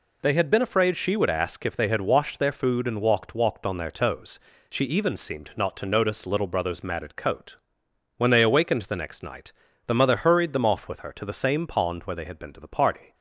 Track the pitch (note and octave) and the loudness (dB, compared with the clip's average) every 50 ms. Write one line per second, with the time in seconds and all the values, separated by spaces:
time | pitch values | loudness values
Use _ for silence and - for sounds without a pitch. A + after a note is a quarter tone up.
0 | _ _ _ _ - D3 C#3 E3 E3 C#3+ G3 A#3 B3+ - - F#3+ F3+ F3+ F3 - | _ _ _ _ 0 0 2 2 2 4 2 2 2 2 2 2 2 2 2 0
1 | - - G3+ A3 D#3 F#2+ D#2+ D#2+ E2 - - - - A2+ - - A#2 G2+ A2 G#2 | -2 -2 2 2 2 2 2 0 -2 -2 -4 -6 -6 -4 0 0 0 2 2 0
2 | F#2+ G2 B2 C#3+ C#3+ - - - C#3 C#3+ C#3 - - B2+ B2 A#2+ A#2+ B2 A2+ G#2 | 2 4 4 4 4 0 -4 -2 -2 -2 0 0 0 0 0 0 -2 -2 -4 0
3 | G#2 A2 G#2+ F#2+ - - - A2+ A#2 G#2+ - - - G2+ F#2+ F2 E2+ D#2 - - | 2 2 2 2 -2 -10 -2 0 0 0 0 -2 -4 -4 -4 -2 -6 -6 -2 0
4 | - A2+ F2 D2+ G#2 - - - _ - _ _ _ _ - - C3+ A#2 D3 G3 | 0 0 0 -4 -8 -16 -16 -16 _ -20 _ _ _ _ -4 -4 -4 -2 -2 -2
5 | G#3 F3+ G#2+ F2+ - - - D2+ D#2 - - A2 G2+ F#2+ - - - G2 G2+ A2+ | -2 -2 -4 -4 -6 -6 -8 -10 -10 -12 -4 -2 -2 -2 -2 -6 -4 0 2 2
6 | A2+ G#2+ G#2+ - - F#2 G2 G2+ G2+ F2 F#2 F#2 F2 F#2 E2+ - - F#2 F2 D#2+ | 2 2 -2 -4 -4 -2 0 0 0 0 -2 -2 -2 -2 -4 -4 -6 -6 -6 -6
7 | D#2 D2+ - - - C3+ F2+ - - - - _ _ _ _ _ _ _ _ _ | -6 -10 -14 -4 -2 -2 -2 -4 -8 -20 -20 _ _ _ _ _ _ _ _ _
8 | _ _ _ _ A#2+ B2 B2 A#2 A2+ A2 A#2+ D3+ E3+ - D#3+ A#2+ G2 - G2+ F2+ | _ _ _ _ 2 4 6 6 6 6 4 2 2 2 -2 -2 -2 -4 -6 -6
9 | D#2 - - - - D2+ B1+ C2+ - - _ _ _ _ _ _ _ - A#2 A#2+ | -6 -8 -10 -12 -12 -12 -14 -14 -18 -20 _ _ _ _ _ _ _ -2 2 4
10 | C3+ B2+ A#2+ G2+ - E3 F3 F3 F3 D#3+ C3+ C3 A#2 A2 G2 - - - F2 - | 4 4 4 4 4 4 4 4 2 0 -2 0 2 2 2 0 -4 -12 -12 -10
11 | - E2+ - - G#2+ G2 G2+ - - C3 C#3+ D#3 E3+ - - A2+ F2+ E2+ F2 F2+ | -10 -14 -10 -8 -8 -8 -4 -2 0 0 0 0 -2 -2 -2 0 0 0 -4 -6
12 | - - F2+ E2 D#2+ D#2+ F2 - D#2 D2 C#2 - - - - - C#3+ A2 - - | -6 -6 -6 -6 -8 -10 -10 -12 -14 -14 -14 -16 -18 -10 -2 2 2 2 2 -2
13 | - - _ _ | -14 -20 _ _